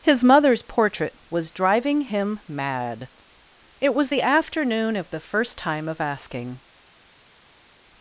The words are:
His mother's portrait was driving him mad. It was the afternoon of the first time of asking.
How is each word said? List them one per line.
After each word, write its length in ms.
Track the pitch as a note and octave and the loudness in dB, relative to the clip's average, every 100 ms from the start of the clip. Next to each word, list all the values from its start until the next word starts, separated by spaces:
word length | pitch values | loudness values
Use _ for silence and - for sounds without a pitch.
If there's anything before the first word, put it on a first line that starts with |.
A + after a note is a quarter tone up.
His 200 | - C4 | 4 4
mother's 400 | B3 C#4+ C#4+ A#3 | 6 6 6 2
portrait 520 | - - G#3+ - D#3 - - | 0 0 0 0 -6 -6 -6
was 220 | E3+ D#3+ | -4 -4
driving 500 | - F#3 A3 C#4 D4 | 0 2 2 2 -2
him 380 | C#4 G#3 G3+ G#3+ - | -2 -2 -2 -6 -8
mad. 600 | C#3+ C#3 C3 A#2+ A2+ B2+ - _ _ _ _ - _ | -6 -4 -4 -6 -8 -12 -18 _ _ _ _ -20 _
It 140 | C#4 | 0
was 160 | B3 C#4 | 2 0
the 160 | C#4 | 0
afternoon 720 | G#3+ D4+ D#4 D#4+ C4 A3 A3 | 2 2 0 -4 -2 0 -2
of 160 | G#3 E3 | -4 -6
the 100 | D#3 | -10
first 380 | - G#3 A#3+ - | -4 -4 -2 -6
time 300 | F3 D3+ D#3 | -4 -4 -6
of 120 | D#3+ | -4
asking. 600 | D3+ C#3 - B2+ B2 B2+ _ _ _ _ _ _ _ _ _ _ _ _ _ - | -4 -6 -8 -10 -8 -12 _ _ _ _ _ _ _ _ _ _ _ _ _ -20